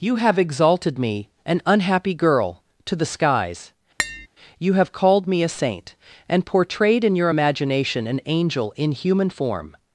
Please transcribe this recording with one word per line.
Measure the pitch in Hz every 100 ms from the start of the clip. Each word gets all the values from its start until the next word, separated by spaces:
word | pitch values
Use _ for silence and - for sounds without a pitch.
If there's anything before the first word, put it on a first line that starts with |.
You | 196
have | 240 233 185
exalted | 175 135 160 180 170 127
me, | 120 104 101 _
an | - 170
unhappy | - 208 180 185 196
girl, | 165 165 135 95 90 _ _
to | -
the | 170
skies; | 160 - 151 123 87 87 - _ _ _ - - - _ - _
you | 175
have | 190 180
called | - 190 202 185
me | 180
a | 165
saint, | - 135 92 - _ - - -
and | 175
portrayed | - 190 180 - 214 233
in | 220
your | 180 175
imagination | 156 147 139 139 135 135 131 113
an | 131 -
angel | 160 170 143 107
in | - 151
human | 139 185 190 190
form. | - 135 92 76 - _